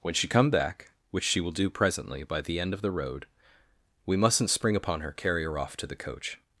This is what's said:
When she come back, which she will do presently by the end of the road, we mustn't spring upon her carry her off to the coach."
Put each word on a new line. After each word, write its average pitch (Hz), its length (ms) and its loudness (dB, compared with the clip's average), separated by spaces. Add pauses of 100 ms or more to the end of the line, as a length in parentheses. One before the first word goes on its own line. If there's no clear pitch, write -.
When 85 120 -2
she - 140 0
come 127 220 6
back, 82 420 0 (200)
which 95 120 -2
she - 160 0
will 85 120 -2
do 90 180 0
presently 71 540 -2
by - 180 -4
the - 180 -4
end 92 140 -2
of 101 80 -6
the 101 100 0
road, 69 360 -6 (760)
we 95 120 2
mustn't 110 320 4
spring 107 260 2
upon 87 260 -2
her 76 100 -6
carry 85 320 -2
her 78 140 -4
off - 200 -6
to - 100 -8
the 71 80 -10
coach." - 460 -10 (180)